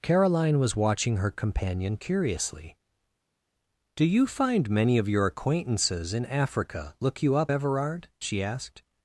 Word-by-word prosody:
Caroline 165 -4 +4
was 125 -6 +1
watching 110 +2 +1
her 100 +1 -1
companion 95 -1 -3
curiously. 105 - -3 1.2
"Do 155 - +4
you 220 +11 +4
find 250 - 0
many 110 +3 +4
of 105 -3 0
your 100 -1 +2
acquaintances 100 - -1
in 120 +2 -2
Africa 130 - -3
look 135 +5 -2
you 140 -2 +3
up, 155 -1 +1
Everard?" 140 +3 -2
she 100 -2 -3
asked. 125 +6 -7
125 Hz, 140 wpm, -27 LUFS, 105-155 Hz, 1.2 s, Caroline